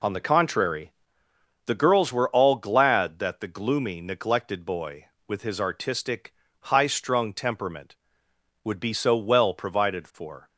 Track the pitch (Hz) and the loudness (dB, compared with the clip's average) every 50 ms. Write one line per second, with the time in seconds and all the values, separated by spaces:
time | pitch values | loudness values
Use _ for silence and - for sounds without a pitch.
0 | - 104 95 92 - - 147 165 170 - - 120 98 87 80 76 78 - _ _ | -2 -4 -4 -4 0 4 4 4 4 2 0 0 0 0 -2 -6 -10 -14 _ _
1 | _ _ _ _ _ _ _ _ _ _ _ _ _ - 117 98 139 170 196 202 | _ _ _ _ _ _ _ _ _ _ _ _ _ -6 -2 2 4 4 4 4
2 | 175 127 123 120 123 - - 123 135 139 135 113 - 101 107 127 139 139 120 104 | 2 0 0 -2 -2 2 4 4 6 6 4 2 -4 0 2 4 4 6 4 2
3 | 90 82 80 85 101 92 85 _ 110 90 85 95 101 117 143 147 131 104 87 85 | 0 -2 -4 -4 -6 -6 -4 _ -12 -12 -10 -6 -4 -2 -2 -2 -2 -6 -8 -8
4 | 85 90 95 - - 110 117 120 - - 101 90 85 92 92 85 80 76 73 73 | -8 -10 -10 -8 -2 -2 -2 -2 -2 -6 -8 -8 -4 -6 -6 -6 -6 -8 -12 -16
5 | - _ _ _ _ - 104 95 - 110 98 92 101 92 85 - - 135 127 - | -20 _ _ _ _ -8 -8 -6 -6 -6 -4 -4 -4 -4 -4 -6 -6 -6 -6 -4
6 | - - 120 110 _ - _ _ _ _ _ _ _ - 143 135 143 143 - - | -4 -6 -6 -6 _ -20 _ _ _ _ _ _ _ 2 4 4 4 2 -2 -6
7 | - - 127 120 117 107 98 - - 123 113 98 104 92 82 76 69 _ - _ | -2 0 0 0 0 -2 -6 -4 -4 -4 -4 -4 -8 -8 -8 -10 -16 _ -20 _
8 | _ _ _ _ _ _ _ _ _ _ _ _ _ 110 107 87 117 117 107 - | _ _ _ _ _ _ _ _ _ _ _ _ _ -6 -6 -4 -4 -4 -4 -2
9 | - 127 117 117 101 104 123 123 117 98 90 - - 98 90 104 101 101 95 90 | 0 2 2 2 2 2 4 4 4 2 0 -4 -8 -4 0 0 0 0 -2 -6
10 | 78 - _ - 85 78 73 69 - _ _ | -12 -14 _ -14 -14 -14 -14 -16 -20 _ _